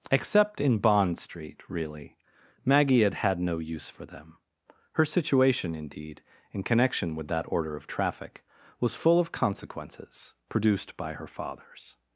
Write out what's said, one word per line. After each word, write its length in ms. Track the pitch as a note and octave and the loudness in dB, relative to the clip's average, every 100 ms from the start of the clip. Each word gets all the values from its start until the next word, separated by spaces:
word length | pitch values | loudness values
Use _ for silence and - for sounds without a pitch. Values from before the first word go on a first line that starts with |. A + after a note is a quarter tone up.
| - | 0
Except 500 | C3+ - G#3 G#3 - | -2 4 4 2 0
in 200 | C#3+ A2 | 0 4
Bond 380 | A2+ G#2 F#2 E2 | 4 4 2 -2
Street, 500 | - F2 D#2 - - | -8 -10 -12 -12 -8
really, 480 | F2 D#2 D2+ C#2 _ _ _ _ _ | -6 -6 -8 -14 _ _ _ _ _
Maggie 380 | C3+ C#3 C#3+ B2+ | 2 4 6 4
had 120 | G#2 | 4
had 240 | - G2+ F2+ | 2 -2 0
no 200 | F2 E2 | -2 -2
use 280 | D#2+ D#2 - | -4 -8 -8
for 160 | - | -16
them: 360 | D#2 D#2 D#2+ - _ _ _ _ _ | -14 -14 -18 -20 _ _ _ _ _
her 120 | - | -2
situation 720 | D#3 F3+ - C3+ C3 B2 F2 | 2 0 2 4 4 2 -4
indeed, 480 | D#2+ D2+ - D#2 D2+ _ _ _ | -6 -8 -10 -12 -14 _ _ _
in 120 | G2+ | -8
connection 520 | F#2+ A#2 B2 - E2+ | 0 2 2 0 -4
with 120 | D#2+ D2+ | -4 -2
that 180 | E2 - | -4 -2
order 280 | F2 D#2 | -2 -2
of 100 | D2+ | -8
traffic, 580 | - - F#2+ - - - _ _ - _ | -8 -2 -2 -4 -16 -16 _ _ -20 _
was 160 | A#2+ | -4
full 240 | - E3 E3+ | 2 4 4
of 120 | E3 | 2
consequences 1000 | - A2 G2 D2 - D2+ - - - - _ _ | 0 -2 -2 -10 -12 -12 -14 -18 -18 -20 _ _
produced 480 | A2+ A2 G2 - - | 0 2 2 -4 -8
by 160 | D#2+ | -8
her 140 | D#2+ D#2 | -8 -12
father's. 720 | - D2+ C2+ - - - _ _ | -8 -8 -10 -18 -20 -20 _ _